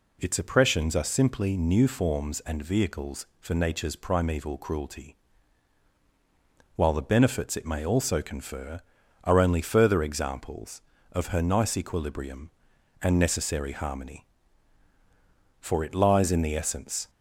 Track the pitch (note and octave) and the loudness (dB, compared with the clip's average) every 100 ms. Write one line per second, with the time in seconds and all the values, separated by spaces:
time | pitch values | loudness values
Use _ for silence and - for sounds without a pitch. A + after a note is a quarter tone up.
0 | _ _ F#2 - - B2+ C3 F2 D#2 E2 | _ _ -4 -4 2 4 4 2 0 0
1 | - - C3+ - G2 F#2+ E2 F#2+ C3 - | -2 2 2 2 -2 0 2 4 4 2
2 | F2 D2 D2 D2 - D#2 D2 G2+ G2 - | -2 -2 -4 -8 -6 -8 -2 0 0 -4
3 | C#2+ C#2 - _ - E2+ E2+ D#2+ D#2 - | -10 -10 -16 _ -4 0 0 -2 -6 -8
4 | - F2+ E2 D#2 D2+ C#2 - D#2 C#2 - | -2 0 0 -4 -6 -10 -6 -6 -6 -12
5 | D2 _ _ _ _ _ _ _ _ _ | -18 _ _ _ _ _ _ _ _ _
6 | _ _ _ _ _ _ _ - D#2+ D2+ | _ _ _ _ _ _ _ 2 2 2
7 | C#2+ A2 B2+ - - - E2 D2+ D#2 B2 | 2 4 4 2 -6 -8 -6 -4 0 0
8 | - D#2+ - C#2+ - C2+ C2+ E2+ _ _ | 0 -2 -2 -10 -10 -12 -10 -12 _ _
9 | _ _ F2+ F2+ F2+ E2+ - A2 A2+ F#2+ | _ _ 4 6 6 2 2 4 6 4
10 | D2+ D2+ C#2 C2+ - D2 G#1+ - _ _ | 0 -4 -6 -6 -12 -14 -14 -18 _ _
11 | _ - - F2+ E2+ G2+ G#2+ G2+ - F2+ | _ -6 -2 0 2 2 2 -2 -4 -4
12 | D2 C#2+ C2+ C2 D#2 _ _ _ _ _ | -4 -8 -10 -12 -16 _ _ _ _ _
13 | F#2 F2+ F2 - - D2+ C#2 C#2 D2+ C#2 | 2 4 4 0 -4 -4 -6 -6 -6 -6
14 | C2 C2 _ _ _ _ _ _ _ _ | -12 -16 _ _ _ _ _ _ _ _
15 | _ _ _ _ _ _ - E2 D#2 F#2 | _ _ _ _ _ _ -4 -2 -2 2
16 | G2+ G2 F2+ F2 D#2 D#2 - D#2 - - | 4 4 4 2 2 -2 -4 -8 -8 -10
17 | - _ | -10 _